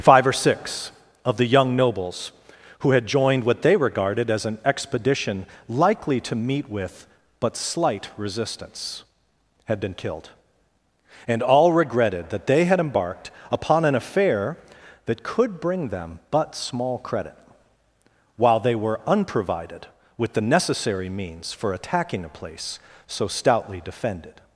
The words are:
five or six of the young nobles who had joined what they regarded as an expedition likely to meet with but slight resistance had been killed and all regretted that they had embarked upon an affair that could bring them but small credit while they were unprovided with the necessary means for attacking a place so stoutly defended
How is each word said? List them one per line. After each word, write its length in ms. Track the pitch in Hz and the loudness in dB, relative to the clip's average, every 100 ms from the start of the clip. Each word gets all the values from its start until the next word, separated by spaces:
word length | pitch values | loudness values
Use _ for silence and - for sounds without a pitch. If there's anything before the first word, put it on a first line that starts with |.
five 240 | - 131 | 8 8
or 80 | 131 | 6
six 580 | 123 147 - - - - - _ _ | 2 0 0 -4 -10 -12 -16 _ _
of 140 | 127 113 | -2 0
the 80 | |
young 300 | 120 131 131 | 4 4 4
nobles 560 | 127 127 98 90 - - _ - - - - | 2 2 0 -6 -8 -14 _ -20 -20 -20 -2
who 100 | 143 | 2
had 160 | 131 | 2
joined 380 | 107 139 135 135 | 4 2 4 2
what 180 | 113 117 | 2 2
they 140 | 147 | 2
regarded 560 | 196 127 - 98 104 117 | 4 2 0 -2 0 -2
as 160 | 107 110 | -2 -2
an 100 | 110 | -2
expedition 800 | 139 135 - 127 110 139 - 98 92 - - | -2 -2 -4 -2 0 0 -2 -6 -8 -18 -6
likely 520 | 120 180 214 - 127 | 2 2 2 -2 -2
to 120 | - | -2
meet 340 | 117 120 139 139 | -4 -2 -4 -4
with 380 | 104 92 - - _ _ _ | -8 -8 -10 -20 _ _ _
but 160 | 117 | -4
slight 540 | - - - 165 101 - - | -4 -6 -2 -2 -2 -10 -8
resistance 840 | 104 98 107 - 85 - - - - _ _ _ _ _ | -8 -6 -6 -8 -14 -14 -14 -14 -18 _ _ _ _ _
had 140 | - 107 | -6 -4
been 140 | 101 | -4
killed 380 | 90 107 80 - - _ _ _ _ _ _ _ - - | -6 -8 -10 -14 -20 _ _ _ _ _ _ _ -14 -4
and 160 | 117 | 0
all 280 | 123 135 175 | 6 6 8
regretted 600 | 170 143 117 113 90 82 | 4 2 2 2 0 -6
that 160 | 104 - | -6 2
they 180 | 139 | 2
had 140 | 175 185 | 4 2
embarked 500 | 156 113 90 92 - - - | 2 0 -2 -8 -16 -20 -6
upon 340 | 117 - 160 | -6 2 2
an 80 | 156 | 4
affair 640 | 127 - 190 196 110 107 170 - - - - | 0 0 0 2 2 -2 -6 -18 -20 -20 -14
that 160 | - 117 | -6 -6
could 380 | - - 247 170 | -4 0 0 0
bring 300 | 170 185 135 | -4 -4 -4
them 280 | 92 82 85 _ | -6 -8 -14 _
but 240 | 147 156 | -2 -2
small 420 | - - 123 127 123 | -8 -8 -6 -6 -6
credit 380 | - 110 78 - _ _ _ _ _ _ _ _ _ - | -6 -6 -6 -14 _ _ _ _ _ _ _ _ _ 2
while 220 | 120 113 | 4 4
they 140 | 120 | 2
were 280 | 113 110 110 | 0 -2 -4
unprovided 800 | - 202 196 123 98 85 85 85 - _ _ - | 0 0 2 -2 -2 -4 -6 -16 -20 _ _ -4
with 160 | 113 | -2
the 80 | 113 | 0
necessary 680 | 107 147 - 135 120 98 92 | 2 2 2 -4 -2 -4 -6
means 420 | 95 92 82 - | -8 -8 -10 -14
for 200 | - 107 | -6 -6
attacking 520 | 92 - 175 170 107 | -6 -4 -4 -2 -8
a 40 | 82 | -8
place 500 | - 90 - - - - - | -14 -16 -12 -14 -14 -18 -20
so 220 | _ - 104 | _ -6 -4
stoutly 560 | - 139 113 - 92 | 0 2 2 0 -12
defended 560 | 92 - 120 92 78 - _ | -12 -6 -6 -6 -12 -20 _